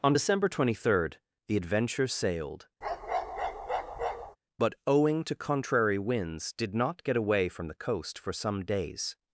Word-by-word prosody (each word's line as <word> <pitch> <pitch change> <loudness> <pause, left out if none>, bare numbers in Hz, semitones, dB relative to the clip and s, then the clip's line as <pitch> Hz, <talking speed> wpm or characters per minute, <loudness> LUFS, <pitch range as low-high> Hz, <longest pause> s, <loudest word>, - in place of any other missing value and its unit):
On 140 +1 +7
December 195 +7 +5
twenty 125 - +1
third - - +3 0.3
the 105 - +2
Adventure 105 +8 +1
sailed, 85 -8 -2 1.9
but - - +2
owing 150 +3 +5
to 150 - -2
contrary 115 -9 +2
winds 100 -8 -2
did 115 -3 -3
not 125 +9 0
get 130 -3 +1
away 105 -5 +3
from 85 -2 -8
the 75 - -10
coast - - -4
for - - -5
some 100 -3 -2
days. 95 0 -2
115 Hz, 140 wpm, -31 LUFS, 100-140 Hz, 1.9 s, On